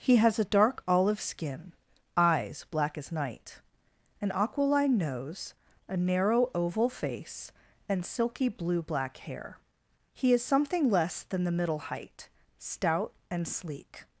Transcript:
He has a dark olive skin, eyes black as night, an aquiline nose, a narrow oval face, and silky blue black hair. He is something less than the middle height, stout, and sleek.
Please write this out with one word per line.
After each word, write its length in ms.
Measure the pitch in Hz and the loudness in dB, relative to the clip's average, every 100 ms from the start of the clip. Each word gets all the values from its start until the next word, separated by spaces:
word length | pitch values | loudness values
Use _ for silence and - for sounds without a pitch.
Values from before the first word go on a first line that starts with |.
He 120 | - | 6
has 240 | 247 226 220 | 6 6 4
a 40 | |
dark 380 | 202 202 220 - - | 2 4 4 2 2
olive 340 | 180 190 214 | 4 4 0
skin, 520 | - - 151 135 160 _ _ _ _ - | -6 -6 -6 -6 -12 _ _ _ _ 2
eyes 480 | 175 151 107 147 - | 4 2 -2 -10 -6
black 260 | 156 151 - | -2 -2 -4
as 140 | - | -8
night, 480 | 160 139 - - - _ _ _ _ _ _ | -4 -4 -8 -16 -20 _ _ _ _ _ _
an 120 | 202 | -4
aquiline 680 | 185 214 - 277 285 277 233 | 0 -2 0 2 2 2 2
nose, 560 | 156 127 135 180 - _ _ _ - | 0 -4 -6 -10 -14 _ _ _ -6
a 80 | |
narrow 540 | 185 180 180 196 233 247 | -2 0 2 2 2 2
oval 340 | 175 175 214 240 | 0 -2 0 -2
face, 640 | - 139 120 - - - _ _ _ - | 0 -6 -6 -12 -16 -16 _ _ _ -4
and 160 | 190 | -4
silky 460 | 175 - 233 - 254 | -4 -2 -2 0 -2
blue 320 | - 170 175 | -2 -2 -2
black 360 | 160 147 131 - | -2 -4 -4 -10
hair. 420 | - 127 - - _ _ _ _ _ | -12 -10 -12 -16 _ _ _ _ _
He 180 | - 254 | -2 4
is 100 | 247 | 4
something 460 | - 277 294 359 269 | 4 2 4 2 2
less 320 | 196 165 - | 2 0 -6
than 220 | - 180 | -6 -2
the 80 | 175 | 0
middle 260 | 175 170 151 | 0 0 -2
height, 520 | - 131 - - - _ _ _ | -4 -10 -10 -18 -20 _ _ _
stout, 560 | - - 175 165 214 _ _ | -14 -2 0 0 -2 _ _
and 180 | 175 170 | -6 -6
sleek. 580 | - 175 143 - - - _ | -6 -8 -10 -12 -20 -20 _